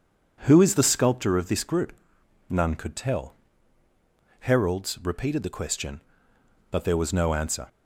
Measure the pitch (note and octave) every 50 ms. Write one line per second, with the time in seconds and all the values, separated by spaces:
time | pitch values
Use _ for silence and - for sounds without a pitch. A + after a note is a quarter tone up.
0 | _ _ _ _ _ _ _ _ - - D3 E3+ G3 E3+ - D3 C3 - - -
1 | C3 B2 B2 - - G#2 F#2 F2+ E2+ - G#2+ - - - D#3+ F3 - - - _
2 | _ _ _ _ _ _ _ _ _ _ F2+ F2+ E2+ E2 D#2+ - - E2+ D#2+ -
3 | - C3+ B2+ D#2+ B1 B1 - _ _ _ _ _ _ _ _ _ _ _ _ _
4 | _ _ _ _ _ _ _ _ - B2+ B2+ B2+ G#2 F2 F2+ F#2+ G2 - - -
5 | F2 - - - - C#3+ D3 D3 F#2+ F2+ - - D#2+ - - - - D2 C#2+ -
6 | _ _ _ _ _ _ _ _ _ _ _ _ _ _ - F2 - F#2 E2+ E2
7 | E2 D#2 F#2+ F2+ E2+ E2 D#2 D2+ D#2 D#2 - - B1+ - _ _ _